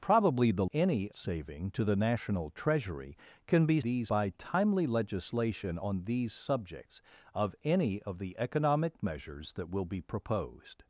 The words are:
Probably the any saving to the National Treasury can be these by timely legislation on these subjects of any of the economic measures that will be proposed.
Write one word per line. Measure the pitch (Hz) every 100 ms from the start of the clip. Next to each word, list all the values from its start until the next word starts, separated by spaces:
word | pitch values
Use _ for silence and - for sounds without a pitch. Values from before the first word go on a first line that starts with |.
Probably | - 220 196 123 120
the | 95 95
any | 151 185 123 101
saving | - - 82 76 73 95
to | -
the | 107
National | 101 110 117 - 98 78
Treasury | - 151 156 98 73 67 - - - -
can | 170
be | 156 160
these | 120 123 113
by | 107 101 -
timely | - 180 208 190 151
legislation | 117 107 98 - 117 113 104 95 85
on | 101 95
these | 95 123 120
subjects | - - 131 95 71 - - - - -
of | - 104 -
any | 147 185 135 98
of | - 87
the | 95 90
economic | 123 151 147 147 165 _
measures | 104 73 - 73 78
that | - 85
will | 95
be | 90 92
proposed. | - 107 - 107 67 64 - -